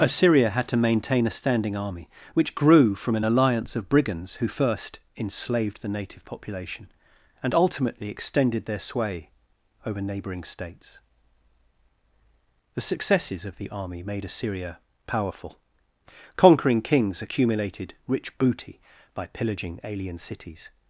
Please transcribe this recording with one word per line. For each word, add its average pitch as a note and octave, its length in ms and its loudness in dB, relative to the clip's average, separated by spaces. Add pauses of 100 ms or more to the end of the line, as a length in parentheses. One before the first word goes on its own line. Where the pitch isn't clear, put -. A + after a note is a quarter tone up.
Assyria D3 480 6
had A#2+ 200 -2
to A#2+ 80 0
maintain A#2 500 2
a G#2+ 100 -4
standing G#2+ 380 0
army, G2 340 -6 (240)
which D#3+ 220 0
grew C#3+ 400 6
from A2+ 200 -2
an A2 80 0
alliance A#2 540 2
of G#2 140 -6
brigands F#2+ 480 0
who A#2 100 -2
first - 540 -4 (160)
enslaved A2 640 -4
the A2 60 -6
native G2+ 360 -8
population, - 600 -12 (560)
and B2+ 100 -2
ultimately D#3 560 0
extended A2+ 560 0
their G#2+ 140 -6
sway G2+ 500 -6 (560)
over G2+ 160 -6
neighbouring G2 440 -8
States. - 560 -14 (1700)
The B2 80 -6
successes D3+ 640 -2
of F#2+ 100 -10
the F#2+ 140 -12
army F2+ 340 -8
made G2 220 -6
Assyria F#2 540 -6 (260)
powerful. G2+ 540 -6 (760)
Conquering C#3 460 8
kings G#2+ 400 2
accumulated G#2+ 720 -2 (120)
rich - 320 -4
booty - 440 0 (320)
by F2+ 140 -8
pillaging G2+ 540 -6
alien F#2+ 360 -6
cities - 540 -12 (180)